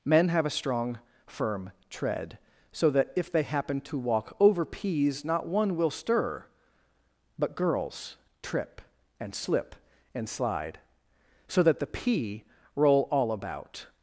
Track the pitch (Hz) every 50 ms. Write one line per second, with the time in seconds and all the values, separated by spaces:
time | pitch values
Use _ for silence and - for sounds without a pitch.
0 | _ - 156 160 180 175 165 170 147 147 - - - 139 127 120 117 123 120 110
1 | _ _ _ _ _ - - - 135 110 104 95 92 95 - _ _ _ - -
2 | 147 120 101 - 92 85 - - _ _ _ _ _ _ - - 170 151 135 139
3 | 135 - - 185 170 - - 160 143 - 156 143 - - 139 139 139 - - 135
4 | 123 120 113 110 - - - _ 202 208 202 175 160 - - - - 202 170 151
5 | 143 143 135 139 - 156 165 170 - 165 175 208 214 202 180 165 170 151 - -
6 | - - 233 220 131 87 76 67 - _ _ _ _ _ _ _ _ _ _ _
7 | _ _ _ _ _ _ _ - 151 - - - 180 175 135 98 82 69 - -
8 | - - - _ _ _ _ _ - - - 143 92 - - - - _ _ _
9 | _ _ _ _ - 101 - - - - 170 120 - - - - _ _ _ _
10 | _ _ _ 131 113 110 - - 127 113 95 78 78 80 78 - _ _ _ _
11 | _ _ _ _ _ _ _ _ _ - - 185 165 160 147 - 147 - - -
12 | - - 233 170 120 104 101 110 - _ _ _ _ _ _ 143 151 143 139 139
13 | - - 147 139 127 113 110 101 101 90 76 71 - - - - - - _ _